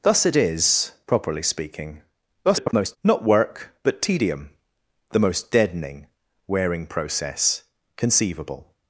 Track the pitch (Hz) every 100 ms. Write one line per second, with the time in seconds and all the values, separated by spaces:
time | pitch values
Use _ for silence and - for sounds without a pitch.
0 | 202 214 185 147 95 80 85 - - _
1 | - 117 - 78 82 - 78 - 78 76
2 | _ _ _ _ 185 196 - 113 98 _
3 | 196 - 110 107 - - - _ 135 -
4 | - 180 98 73 76 _ _ _ _ _
5 | _ 110 104 87 - 117 104 85 73 71
6 | 69 _ _ _ - 95 92 85 80 -
7 | 76 - 71 - - - _ _ _ -
8 | 120 - 104 80 76 67 - _